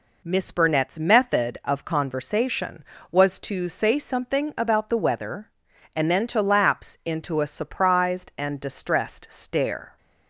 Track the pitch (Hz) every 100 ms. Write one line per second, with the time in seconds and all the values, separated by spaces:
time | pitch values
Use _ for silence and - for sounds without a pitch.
0 | _ _ 165 185 185 - 165 147 131 156
1 | 160 226 254 131 120 113 - 139 - 160
2 | 139 131 - 208 254 - - - - -
3 | - 175 190 - - 190 180 - 214 285
4 | - 254 254 277 294 - 226 214 214 233
5 | 160 117 104 156 214 _ _ _ - -
6 | 160 180 233 233 202 202 175 131 - -
7 | - 160 - 156 147 - 147 - 190 180
8 | 180 180 - - 147 143 139 - - 156
9 | 113 - - - - 165 123 71 - _
10 | _ _